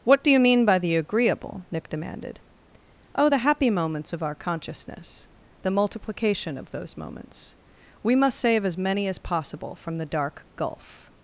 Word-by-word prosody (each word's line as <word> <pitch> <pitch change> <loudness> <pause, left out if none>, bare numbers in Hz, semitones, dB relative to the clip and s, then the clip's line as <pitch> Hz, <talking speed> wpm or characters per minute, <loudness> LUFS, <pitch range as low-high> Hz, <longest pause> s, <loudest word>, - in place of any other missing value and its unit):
"What 275 +3 +7
do 295 - +7
you 270 - +8
mean 245 -1 +7
by 190 -3 +6
the 170 -2 +1
agreeable?" 190 +2 0
Nick 160 -2 -6
demanded. 155 +1 -8 0.7
"Oh 295 +1 +5
the 275 -4 +3
happy 290 -3 +4
moments 160 -5 -2
of 170 - -6
our 150 -1 -2
consciousness 165 +1 -7 0.3
the 185 - 0
multiplication 205 -4 -1
of - - -13
those - - -8
moments. - - -10 0.5
We 235 +4 +4
must 270 -2 +4
save 225 -4 +3
as 185 -2 -2
many 195 +1 0
as 190 - -1
possible 165 -5 -5
from 165 -1 -7
the 160 - -4
dark 145 -1 -4
gulf." - - -8
190 Hz, 170 wpm, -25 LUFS, 165-240 Hz, 0.7 s, you